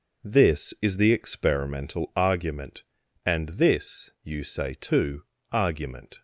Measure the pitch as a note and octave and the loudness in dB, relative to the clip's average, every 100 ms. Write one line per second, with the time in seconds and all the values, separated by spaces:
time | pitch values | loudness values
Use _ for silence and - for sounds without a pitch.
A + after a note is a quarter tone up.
0 | _ _ G2+ C3 G#2 D2+ - - G#2+ F#2+ | _ _ 2 6 6 4 -4 -2 -2 2
1 | G#2+ A2+ - - E2 C#2 C#2 C#2 C#2+ F2 | 2 2 -2 0 0 2 -2 -6 -6 -6
2 | D#2 - F#2 F#2 E2 D2 C#2 - _ _ | -4 0 2 2 -2 -6 -10 -14 _ _
3 | _ _ - E2 D#2 G2 E3 F2 - - | _ _ -2 0 -2 2 2 2 -2 -12
4 | - _ - D2+ D2 - C#2 C2 - D3 | -14 _ -8 -6 -6 -6 -6 -6 -2 0
5 | D2+ C#2+ _ _ _ A2+ F#2 D#2 C#2 B1 | 0 -6 _ _ _ -2 -2 -2 -8 -10
6 | G#1 - | -16 -20